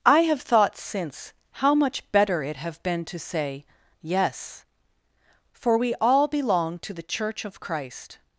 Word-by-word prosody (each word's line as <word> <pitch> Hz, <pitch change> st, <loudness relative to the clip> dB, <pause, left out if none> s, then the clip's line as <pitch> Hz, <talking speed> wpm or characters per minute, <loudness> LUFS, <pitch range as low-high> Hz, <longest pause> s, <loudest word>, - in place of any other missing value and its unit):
I 305 Hz, +3 st, +9 dB
have 310 Hz, -5 st, +2 dB
thought 215 Hz, -4 st, +4 dB
since 175 Hz, -9 st, -7 dB, 0.2 s
how 280 Hz, +2 st, +3 dB
much 285 Hz, -3 st, 0 dB
better 205 Hz, -5 st, +4 dB
it 145 Hz, +2 st, -5 dB
have 165 Hz, +3 st, -8 dB
been 175 Hz, -2 st, -2 dB
to 170 Hz, +1 st, -8 dB
say, 145 Hz, -4 st, -5 dB, 0.4 s
"Yes: 185 Hz, +4 st, -2 dB, 0.9 s
for 230 Hz, -2 st, +2 dB
we 240 Hz, 0 st, 0 dB
all 270 Hz, +6 st, +5 dB
belong 180 Hz, -, 0 dB
to 200 Hz, +4 st, -9 dB
the 165 Hz, -, -9 dB
church 215 Hz, +7 st, -4 dB
of 205 Hz, -2 st, -11 dB
Christ." 145 Hz, -6 st, -8 dB
195 Hz, 155 wpm, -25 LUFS, 165-245 Hz, 0.9 s, I